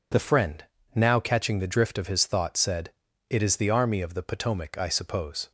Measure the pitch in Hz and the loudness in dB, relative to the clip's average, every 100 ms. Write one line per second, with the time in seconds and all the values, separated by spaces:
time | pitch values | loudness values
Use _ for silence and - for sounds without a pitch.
0 | _ 127 - 143 87 73 - _ _ 110 | _ 0 4 2 2 -4 -18 _ _ 2
1 | 113 120 - 117 - 104 92 117 117 - | 4 4 2 0 0 -2 0 2 2 0
2 | 92 92 - 98 82 - - 85 85 _ | -4 -2 0 0 -2 -2 -2 -2 -6 _
3 | _ _ _ 120 104 - 101 113 123 101 | _ _ _ 0 0 0 2 2 2 0
4 | 85 87 - - 120 98 78 - 90 - | -2 -6 -6 -6 -4 -4 -6 -6 -4 -4
5 | 87 98 78 - - | -4 -6 -4 -10 -10